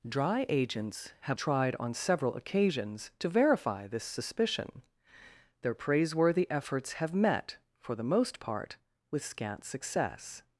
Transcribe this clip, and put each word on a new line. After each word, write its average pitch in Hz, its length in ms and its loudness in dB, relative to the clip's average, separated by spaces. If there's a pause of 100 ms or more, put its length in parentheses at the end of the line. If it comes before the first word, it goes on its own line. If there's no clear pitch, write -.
Dry 185 420 0
agents 117 720 -2
have, - 180 -2
tried 131 420 2
on 120 180 -4
several 135 440 2
occasions 127 800 0
to - 80 -2
verify 170 640 2
this 110 160 -4
suspicion; - 800 -4 (800)
their 120 100 0
praiseworthy 160 760 4
efforts 139 420 -2
have 160 200 -2
met, 196 440 2 (220)
for - 160 -4
the 110 80 -4
most 196 360 0
part, - 380 -6 (320)
with 147 160 -4
scant - 380 -6
success. - 800 -6 (160)